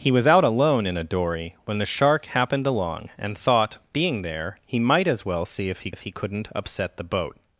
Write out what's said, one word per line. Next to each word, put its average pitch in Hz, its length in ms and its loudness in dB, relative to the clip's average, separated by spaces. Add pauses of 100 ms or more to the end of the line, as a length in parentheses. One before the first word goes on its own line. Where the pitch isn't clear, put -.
He - 80 2
was 123 160 4
out 170 180 8
alone 123 440 2
in 90 100 -2
a 82 60 -2
dory 85 520 -4 (100)
when 107 120 -4
the 104 80 -2
shark 147 400 2
happened 135 400 -2
along 90 440 -2 (100)
and 101 180 -6
thought, 113 400 2 (160)
being 143 300 -2
there, 80 420 -6
he 120 140 -2
might 147 280 2
as 127 200 -2
well 87 180 -2
see 95 240 -4
if 90 120 -6
he 90 100 -8
if - 120 -16
he 104 100 -10
couldn't 104 440 -6
upset - 440 -4
the - 40 -8
boat. 85 360 -4 (200)